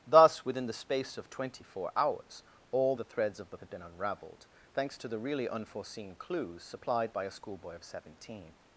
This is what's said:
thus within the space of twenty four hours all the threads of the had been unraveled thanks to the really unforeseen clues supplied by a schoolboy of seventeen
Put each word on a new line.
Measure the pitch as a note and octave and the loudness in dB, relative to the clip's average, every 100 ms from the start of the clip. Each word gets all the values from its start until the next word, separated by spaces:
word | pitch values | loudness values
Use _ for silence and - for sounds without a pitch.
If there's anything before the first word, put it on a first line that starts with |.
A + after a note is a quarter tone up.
thus | - D#3 D#3 - | 10 12 12 8
within | B2+ C3 | -4 -2
the | B2 | -4
space | - - C3+ C3 | -6 -2 -2 -2
of | - - | -10 -10
twenty | - C3 - | -8 -8 -8
four | - G2 F2+ | -12 -6 -2
hours | - D3 A2 - - - - - | 2 2 0 -8 -20 -20 -20 -2
all | C3 C3 | 0 2
the | B2+ | 0
threads | A2 - G#2+ F#2+ | -4 -2 -2 -2
of | F#2+ | -14
the | - | -14
had | - | -14
been | F#2+ | -14
unraveled | E2+ E2+ G2+ F#2+ D#2+ - - - - | -14 -6 -4 -4 -10 -18 -20 -20 -8
thanks | - C#3 - | -4 -4 -6
to | B2 | -6
the | A2 | -6
really | B2+ D3 A2+ | -4 -4 -2
unforeseen | A2 G#2+ A2 F2+ - G2+ F2+ | -4 -6 -10 -10 -12 -12 -14
clues | - F3 G2+ E2+ | -6 -4 -4 -10
supplied | - - - A#2 A2+ | -14 -10 -2 0 0
by | G2+ | -2
a | F#2+ | -6
schoolboy | - - F#2+ F2+ E2+ | -8 -12 -10 -10 -14
of | |
seventeen | - F2+ F2 D#2 - G#2+ D#2+ - - | -12 -14 -14 -18 -16 -14 -16 -20 -20